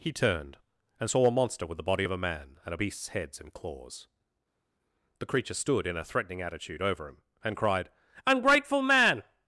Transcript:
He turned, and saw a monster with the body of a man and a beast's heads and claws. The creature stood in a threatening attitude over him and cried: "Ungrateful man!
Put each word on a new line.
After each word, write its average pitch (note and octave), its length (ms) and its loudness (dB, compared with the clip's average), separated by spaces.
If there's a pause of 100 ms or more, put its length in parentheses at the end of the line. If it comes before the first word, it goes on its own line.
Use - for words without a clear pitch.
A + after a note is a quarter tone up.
He E3 100 -4
turned, E2 460 0 (420)
and A2 120 -4
saw B2+ 160 6
a B2 60 8
monster B2 340 0
with E2 100 -8
the D#2+ 80 -10
body F#2+ 220 0
of F#2 80 -2
a F#2 80 -2
man D2+ 480 -6
and E2+ 80 -6
a - 20 -8
beast's G2 360 -6
heads E2 300 -8
and D#2 140 -18
claws. C2 540 -12 (1080)
The - 80 -8
creature B2+ 260 0
stood G2+ 340 0
in F2 120 -4
a D#2+ 60 -6
threatening F#2 360 -4
attitude E2+ 400 -10
over F2 300 -2
him C#2+ 80 -20 (260)
and A2 140 -4
cried: F#2+ 320 0 (360)
"Ungrateful C#4 560 4
man! B3 420 4 (240)